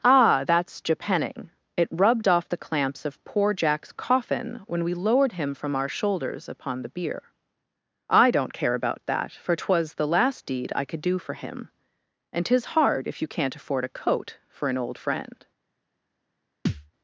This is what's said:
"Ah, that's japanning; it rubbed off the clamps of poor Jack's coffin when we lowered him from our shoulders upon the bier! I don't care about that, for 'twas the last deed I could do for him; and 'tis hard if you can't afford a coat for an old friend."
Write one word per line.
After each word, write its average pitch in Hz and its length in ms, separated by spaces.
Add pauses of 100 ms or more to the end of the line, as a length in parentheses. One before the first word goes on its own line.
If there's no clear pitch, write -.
"Ah, 220 420
that's 170 340
japanning; 160 680 (260)
it 175 160
rubbed 208 340
off 175 220
the - 160
clamps 139 400
of - 220
poor 202 260
Jack's 156 400
coffin 135 760
when 170 160
we 170 120
lowered 220 400
him 147 200
from 143 220
our 135 140
shoulders 147 580
upon 127 360
the 123 60
bier! - 440 (720)
I 226 240
don't 135 220
care 123 220
about 123 320
that, - 240
for - 260
'twas 170 380
the 151 120
last 214 380
deed 127 280
I 139 120
could 156 160
do 185 160
for 143 160
him; - 360 (600)
and 175 140
'tis 247 300
hard 156 320
if - 120
you 156 80
can't 135 280
afford 135 280
a 127 100
coat - 440 (100)
for - 220
an 127 80
old 123 200
friend." - 480 (1600)